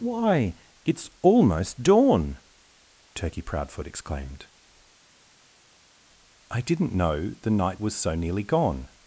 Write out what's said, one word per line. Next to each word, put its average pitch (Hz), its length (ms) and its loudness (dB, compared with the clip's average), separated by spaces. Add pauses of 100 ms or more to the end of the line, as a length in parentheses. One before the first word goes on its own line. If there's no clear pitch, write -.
"Why, 220 540 0 (280)
it's - 280 -4 (100)
almost 127 640 4
dawn!" 170 560 4 (720)
Turkey - 300 -8
Proudfoot 76 420 -8
exclaimed. 69 600 -10 (2000)
"I 117 100 -2
didn't 160 320 -2
know 85 360 0
the - 220 -4
night 95 300 0
was 107 160 -4
so - 200 -2
nearly 85 280 -4
gone. 104 460 -2 (180)